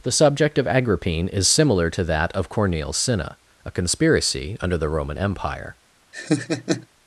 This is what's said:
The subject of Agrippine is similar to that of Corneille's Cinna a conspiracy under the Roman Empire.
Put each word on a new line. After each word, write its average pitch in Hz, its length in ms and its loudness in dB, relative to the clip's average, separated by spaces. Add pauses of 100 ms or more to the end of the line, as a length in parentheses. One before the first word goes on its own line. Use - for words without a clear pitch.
The 127 80 -2
subject 147 460 4
of 127 80 2
Agrippine 95 600 0
is 95 200 0
similar 98 440 4
to 95 140 -2
that 80 280 0
of 95 160 -4
Corneille's 82 480 -2
Cinna - 420 -2 (280)
a 117 60 -8
conspiracy 87 920 0
under 87 180 0
the 78 100 -2
Roman 76 300 -4
Empire. - 600 -4 (1300)